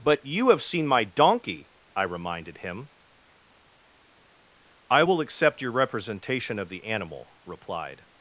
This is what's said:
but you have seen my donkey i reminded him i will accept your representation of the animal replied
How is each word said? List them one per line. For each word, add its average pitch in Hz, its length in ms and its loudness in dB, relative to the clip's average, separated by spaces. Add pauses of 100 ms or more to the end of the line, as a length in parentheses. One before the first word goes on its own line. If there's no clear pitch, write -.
but 147 220 2
you 196 240 2
have 175 140 6
seen 160 240 -2
my 127 160 4
donkey 113 680 2 (240)
i 95 80 0
reminded 85 560 -6
him 98 300 -10 (2000)
i 143 120 6
will 170 200 2
accept 151 400 0
your 127 100 -6
representation 113 880 -4
of 92 100 -6
the 90 160 -14
animal 87 600 -8
replied 80 600 -12 (160)